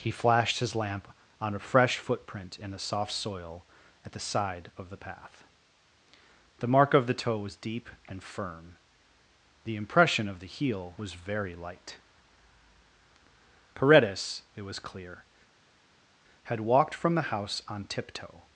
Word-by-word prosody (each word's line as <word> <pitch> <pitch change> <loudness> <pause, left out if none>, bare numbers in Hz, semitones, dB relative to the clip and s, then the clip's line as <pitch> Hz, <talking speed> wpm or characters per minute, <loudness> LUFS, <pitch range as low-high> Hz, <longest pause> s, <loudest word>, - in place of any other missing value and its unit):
He 115 - -3
flashed 115 0 +3
his 120 -2 -2
lamp 100 -3 -4 0.3
on 110 -1 -3
a 100 - -6
fresh 125 +5 +4
footprint 105 -6 -7
in 100 -3 -11
the 95 - -12
soft 105 +1 -3
soil 85 -5 -7 0.4
at - - -16
the - - -11
side 95 -4 -4
of - - -14
the - - -14
path. - - -16 1.1
The 120 - -5
mark 140 +4 +6
of 140 -4 +7
the 125 - +1
toe 115 -3 -2
was 100 -1 -9
deep 115 +1 -8 0.2
and 95 -1 -13
firm. 85 -4 -11 0.9
The 115 0 -6
impression 110 +2 +4
of 100 -2 -10
the 95 - -15
heel 95 -7 -4
was 105 -4 -9
very 95 +1 -6
light. 85 +1 -14 1.8
Paredes, 135 -9 +6
it 105 - -12
was 100 0 -9
clear, 90 -2 -15 1.2
had 120 -1 -4
walked 130 +8 +4
from 170 0 +1
the 160 -3 0
house 100 -2 -3
on 105 -2 -8
tiptoe. - - -9
105 Hz, 150 wpm, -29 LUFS, 95-120 Hz, 1.8 s, of